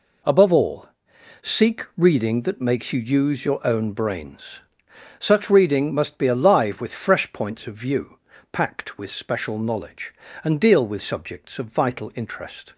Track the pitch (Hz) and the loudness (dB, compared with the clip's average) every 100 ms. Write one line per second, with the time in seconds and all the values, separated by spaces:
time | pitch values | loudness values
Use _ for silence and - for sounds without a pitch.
0 | _ _ 151 143 196 165 87 80 - _ | _ _ 0 4 6 6 2 -4 -16 _
1 | _ _ - - - - 220 226 - - | _ _ -20 -16 -8 2 2 0 -12 2
2 | 175 143 110 117 123 - 123 123 - 135 | 4 4 0 0 -2 -4 -2 -2 -2 -6
3 | 113 139 143 139 147 139 127 113 110 101 | 0 0 0 -2 -2 -2 0 0 -2 -2
4 | 110 90 71 69 - - _ _ _ - | -4 -4 -10 -16 -20 -20 _ _ _ -20
5 | - - - 208 208 196 175 139 147 147 | -20 -12 2 2 6 6 6 2 0 -2
6 | 147 _ 131 123 170 175 107 98 120 - | -4 _ 0 4 4 4 2 -4 -10 -6
7 | - 190 - - 107 110 - 104 123 135 | 0 0 0 -6 -8 -8 -14 -10 -4 -4
8 | - _ _ - _ - 160 - - - | -6 _ _ -20 _ -4 -4 -4 -14 -12
9 | 98 - - 117 - 107 113 110 - - | -10 -10 -6 -4 -4 -4 -2 -4 -6 -14
10 | - _ - - 160 151 226 175 110 101 | -16 _ -20 -8 -2 2 6 6 4 -4
11 | - 110 - 90 - - 113 - 131 123 | -6 -8 -8 -16 -14 -12 -6 -2 -2 -2
12 | 110 - 110 - 80 - - | -10 -8 -10 -10 -14 -16 -20